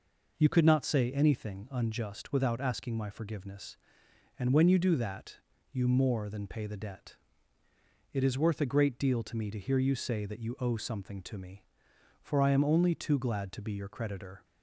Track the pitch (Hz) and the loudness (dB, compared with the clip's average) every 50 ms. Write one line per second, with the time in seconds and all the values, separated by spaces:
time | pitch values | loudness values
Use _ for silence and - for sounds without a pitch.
0 | _ _ _ _ _ _ _ _ 151 147 - 170 156 160 156 147 - - - 139 | _ _ _ _ _ _ _ _ 2 4 6 6 6 6 4 4 2 0 0 2
1 | 120 123 131 139 147 151 139 - - 107 95 95 101 - 135 123 117 113 107 120 | 0 2 0 2 4 4 2 2 -4 -8 -8 -8 -10 -6 -4 -2 -2 -2 -2 -4
2 | 110 101 98 - - - - 135 131 123 117 117 139 131 120 - - 123 113 113 | -6 -6 -8 -12 -8 -4 -2 0 0 0 -2 -2 -2 -4 -4 -4 -6 -6 -4 -4
3 | 110 101 - - 113 101 110 98 92 98 98 98 - - - _ _ _ _ _ | -4 -6 -8 -10 -8 -8 -8 -8 -8 -10 -12 -12 -14 -18 -18 _ _ _ _ _
4 | _ _ _ _ _ _ _ - 123 123 131 151 165 180 185 185 170 185 175 127 | _ _ _ _ _ _ _ -4 0 2 6 6 6 6 6 4 4 2 2 2
5 | 117 101 95 98 - - - - _ _ _ _ _ _ - 127 123 123 123 127 | 0 -4 -4 -8 -12 -18 -20 -20 _ _ _ _ _ _ -4 0 2 2 4 4
6 | 135 131 123 110 104 104 101 104 101 95 - 113 107 101 104 98 110 104 95 - | 2 2 0 -2 -4 -6 -6 -6 -6 -6 -6 -6 -6 -6 -6 -6 -8 -10 -10 -12
7 | _ - - _ _ _ _ _ _ _ _ _ _ _ _ _ _ _ _ _ | _ -20 -20 _ _ _ _ _ _ _ _ _ _ _ _ _ _ _ _ _
8 | _ _ - 135 127 135 120 131 151 165 151 - 156 123 127 147 147 143 123 _ | _ _ -2 0 0 0 0 2 0 0 2 0 -2 2 2 2 2 2 0 _
9 | 139 131 127 117 110 - - 113 107 104 101 104 - - 135 131 131 135 135 - | 0 0 2 0 -2 -4 -4 -4 -2 -2 -4 -6 -2 0 0 2 2 2 0 -2
10 | - - 117 107 104 101 107 - 113 113 120 - 127 123 117 110 - - 117 101 | -2 -4 -2 -2 -2 -4 -6 -6 -6 -6 -4 -2 -2 -2 0 -2 -4 -4 -6 -6
11 | 95 - 98 98 92 - 113 98 92 90 95 98 _ _ _ _ _ _ _ _ | -6 -6 -8 -10 -8 -8 -10 -8 -8 -10 -14 -16 _ _ _ _ _ _ _ _
12 | _ _ _ _ _ - 151 143 139 139 139 139 143 147 156 170 180 180 165 _ | _ _ _ _ _ 0 2 2 4 4 4 4 4 4 4 4 4 2 2 _
13 | - - 147 131 131 120 110 101 98 95 - - 104 110 104 101 98 98 - - | 0 0 0 0 2 -2 -2 -2 -4 -6 -10 -8 -6 -6 -6 -6 -8 -10 -8 -8
14 | 117 104 101 90 95 92 95 - _ _ _ _ | -6 -6 -6 -8 -10 -12 -14 -18 _ _ _ _